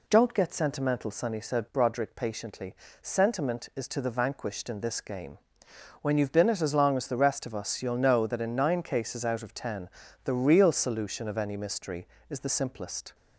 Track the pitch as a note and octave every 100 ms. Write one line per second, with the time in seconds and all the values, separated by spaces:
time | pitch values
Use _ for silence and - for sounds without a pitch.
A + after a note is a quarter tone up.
0 | _ G#3+ A#3+ - F3 - D3+ C#3 C3+ B2
1 | A2 - A#2+ A2 - A#2+ G#2+ C#3 A#2+ A#2
2 | A2 - A#2 A2 A2 - F#2+ - - -
3 | - - G3+ A3 C3+ A#2 - - - C#3+
4 | B2 A#2 B2+ C#3+ G#2 - - G#2 A#2 -
5 | - G2 D#2 C#2+ _ _ - - - -
6 | D3 D3 C#3 D#3+ G3+ G3 D#3 D3 D3 C3
7 | - B2 C#3 - A#2+ A2 G2+ - B2+ B2
8 | C3 A#2+ A2 A2+ A2+ A#2+ D3 F3 - B2+
9 | A2+ A#2+ A#2 A2+ G#2+ - B2 G#2 - -
10 | - _ - B2 C3+ F3 F#3+ - C3+ A2
11 | G#2 - A2 G2+ G#2 G2+ G2+ - - F2
12 | - _ _ D3 C3+ - C3 - F2+ -
13 | - _ _